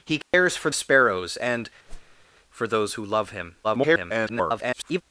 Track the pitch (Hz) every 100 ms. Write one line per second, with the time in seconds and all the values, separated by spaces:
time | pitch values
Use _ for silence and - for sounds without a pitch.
0 | - 151 - 180 180 - 156 - - 135
1 | 120 92 87 - 120 120 113 _ - -
2 | - - _ _ _ - 113 110 104 -
3 | 104 107 104 101 87 - 107 113 147 165
4 | 87 113 110 117 82 113 123 123 - 175
5 | _